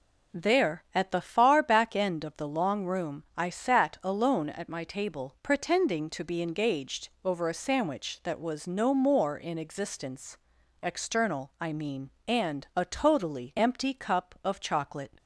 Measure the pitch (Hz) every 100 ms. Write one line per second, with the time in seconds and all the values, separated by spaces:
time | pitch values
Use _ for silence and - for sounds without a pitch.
0 | _ _ _ 180 202 262 180 170 _ 190
1 | 190 175 - - 247 294 302 220 233 196
2 | 202 160 156 - 147 151 185 208 180 185
3 | 160 143 - - 175 - - 247 156 -
4 | 185 196 247 233 151 - 165 165 165 202
5 | 208 151 131 _ - 285 - 359 339 160
6 | 156 - 156 170 170 165 226 160 131 -
7 | - _ 190 170 170 165 - 262 180 131
8 | - - 175 - 165 151 - 185 240 269
9 | 262 277 147 147 165 165 156 - 202 -
10 | 135 131 - - _ _ _ _ 180 -
11 | - - 220 143 135 _ 165 156 147 135
12 | 135 _ - 240 175 143 - - 180 -
13 | 294 302 170 139 123 - 233 - 269 262
14 | - 180 _ - 190 190 - 160 143 147
15 | 139 _